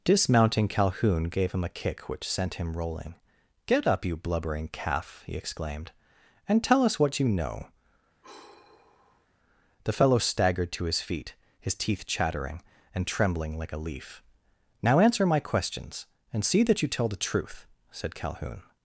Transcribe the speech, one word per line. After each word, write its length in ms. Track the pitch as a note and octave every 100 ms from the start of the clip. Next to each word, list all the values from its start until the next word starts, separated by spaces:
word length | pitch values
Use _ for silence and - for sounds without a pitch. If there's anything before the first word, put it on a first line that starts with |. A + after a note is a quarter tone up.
Dismounting 640 | - G#2+ - A#2+ A2+ A2+ G#2
Calhoun 580 | - G2 - A2+ E2+
gave 260 | E2 F#2+ F#2
him 120 | F#2
a 60 | F2
kick 400 | - - D2+ -
which 180 | - -
sent 280 | - F#2
him 200 | - E2
rolling. 380 | E2 E2 D#2+ D#2+ E2 _ _ _ _ -
"Get 180 | C4
up, 180 | C#4+ F#2+
you 140 | F2+ D#2+
blubbering 520 | E2+ E2+ D#2+ D2+ D#2+
calf," 520 | - - D2 - - -
he 80 |
exclaimed, 560 | E2 - - D#2 D2+ E2 _ _ _ _ _ -
"and 140 | A3
tell 200 | - C4+
us 160 | A#3+ -
what 200 | D3 -
you 80 | C3
know." 400 | F#2+ C2+ G#1+ - _ _ _ _ _ - - - - _ _ _ _ _ _ _ _ _ _ _ _
The 80 | -
fellow 260 | - C3+ A#2+
staggered 540 | - - F#2 F2+ E2+
to 120 | -
his 160 | E2+ -
feet, 340 | - E2 - - _ _
his 120 | -
teeth 320 | - - G2+
chattering, 580 | - - E2 D#2+ C2+ D#2 _ _ _
and 140 | F#2 F2+
trembling 500 | - G2+ E2 D#2 D#2
like 140 | D#2+
a 60 | D#2
leaf. 440 | E2 C2 - - _ _ _ _ _ _
"Now, 160 | A2 C#3+
answer 260 | A3 A3+
my 140 | F#3 D3+
questions, 680 | - G2 - - - - - _ _
and 120 | A2
see 180 | - F#3+
that 200 | A#3 G#3
you 60 | C#3+
tell 180 | - A#2
the 80 |
truth," 500 | G2 - G2+ - - - _ _
said 200 | - E2
Calhoun. 500 | - D2+ - C#2+ A#1 - _